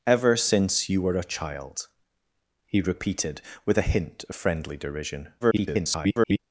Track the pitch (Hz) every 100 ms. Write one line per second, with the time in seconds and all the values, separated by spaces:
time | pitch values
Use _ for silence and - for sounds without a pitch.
0 | - 120 123 117 - 104 95 - - 95
1 | 92 90 87 - 80 71 67 - - _
2 | _ _ _ _ _ _ _ 104 87 87
3 | - 92 80 73 - - - 104 90 104
4 | 80 - - - 95 82 73 73 71 73
5 | 76 71 76 _ 117 - 95 76 82 160
6 | 101 117 113 - _